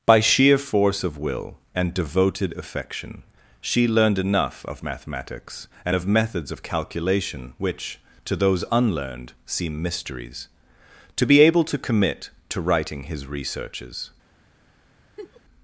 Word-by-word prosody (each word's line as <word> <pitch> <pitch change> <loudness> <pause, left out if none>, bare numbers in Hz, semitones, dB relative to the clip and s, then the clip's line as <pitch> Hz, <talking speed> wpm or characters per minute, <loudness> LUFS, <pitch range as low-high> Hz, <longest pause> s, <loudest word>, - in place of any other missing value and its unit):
By 115 -1 +10
sheer 135 +5 +7
force 100 -8 +1
of 80 -5 -4
will 75 - -5 0.2
and 90 -1 0
devoted 95 +1 0
affection - - -8 0.4
she 120 0 +2
learned 110 -3 +4
enough 95 -7 0
of - - -9
mathematics 70 -4 -9 0.2
and 90 +1 +1
of 90 0 0
methods 105 -7 +1
of - - -10
calculation, 85 -8 -3
which - - -4 0.3
to - - -2
those 95 -3 +2
unlearned 70 - -1
seem 80 -1 -4
mysteries, 65 -9 -6 0.7
to - - +2
be 145 +1 +9
able 165 +2 +8
to 150 -3 -3
commit 110 -6 0 0.2
to - - -2
writing 80 -5 -1
his 75 -3 -8
researches. 65 -3 -7
90 Hz, 125 wpm, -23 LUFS, 75-110 Hz, 0.7 s, By